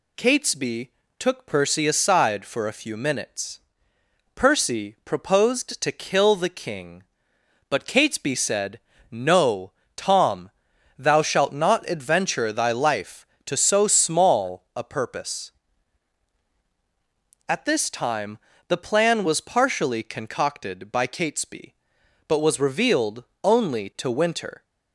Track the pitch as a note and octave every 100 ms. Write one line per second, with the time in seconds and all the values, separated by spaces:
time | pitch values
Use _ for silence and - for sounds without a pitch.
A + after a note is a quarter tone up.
0 | _ - A#3+ C#4+ - C#3 B2+ A#2 C3 _
1 | _ _ B3+ B3+ - D3 C#3 - D3+ D3
2 | - F3+ B2 G#2 - A#2+ G#2+ - A2 G#2+
3 | C#3+ C3 - - - - _ _ _ _
4 | _ _ _ - C4 D4+ - A2+ G2+ -
5 | - D#3 - G3 A3+ B3+ - - D3+ -
6 | - F#3+ G#3 G3+ F3 F3 - G2+ F2 F2
7 | _ _ _ _ _ _ _ C#3 - B3+
8 | D4 - C#3+ B2+ - G#2+ G2 G#2+ _ _
9 | _ A2+ C3+ F#3 C#3 G2 F#2 _ _ -
10 | - G3 C#3+ F#2 F2+ _ _ _ _ -
11 | C#3 D3+ D3+ E3 C#3 C#3 E3 A3 - E3+
12 | B2+ E3+ F#3+ - A2+ G#2+ A#2+ A#2 D3+ B2
13 | F2 - _ _ - C3+ - G3+ G#3 -
14 | - E3 F#3 B2 F#2 F2+ _ - - C#3+
15 | A#2+ F#2+ - - - _ _ _ _ _
16 | _ _ _ _ _ _ _ _ _ _
17 | _ _ _ _ - E3+ - D#4 - -
18 | C3 A2 G#2 G#2+ _ _ _ F3 - G#3+
19 | A3+ A3+ F#3 D3+ - A#3+ C4 - D3 A2+
20 | - - A2 - C#3+ - G#2 F#2 G2 B2
21 | B2+ - D#3+ - - - - _ _ _
22 | _ _ - D#3 D#3 C3+ C#3 C3+ B3 D#3+
23 | G#2+ A2+ _ _ F#3+ A#3 G3 A#2 G2 -
24 | C3 A#2+ E3+ D#3+ - - _ _ _